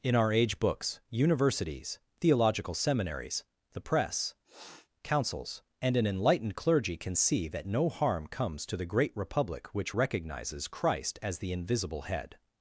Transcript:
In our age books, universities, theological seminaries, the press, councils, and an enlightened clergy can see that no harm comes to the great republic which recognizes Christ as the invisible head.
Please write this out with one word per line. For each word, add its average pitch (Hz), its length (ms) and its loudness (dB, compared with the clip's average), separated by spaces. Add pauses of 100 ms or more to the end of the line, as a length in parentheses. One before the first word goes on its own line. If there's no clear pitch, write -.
In 123 120 4
our 110 180 6
age 113 240 4
books, - 420 0 (120)
universities, 123 880 2 (220)
theological 113 520 4
seminaries, 85 720 -2 (300)
the - 80 -8
press, - 520 0 (680)
councils, - 600 -2 (200)
and 127 140 2
an 117 100 4
enlightened 107 480 2
clergy 131 420 2
can 92 200 -6
see 87 340 0
that 78 180 -6
no 120 220 0
harm 95 400 0
comes 85 380 -4
to - 100 -6
the 90 160 -6
great 123 240 0
republic 98 580 -4
which 98 220 -4
recognizes 80 760 -4
Christ - 540 -2
as 98 160 -4
the 92 140 -4
invisible 90 500 -2
head. - 380 -6 (220)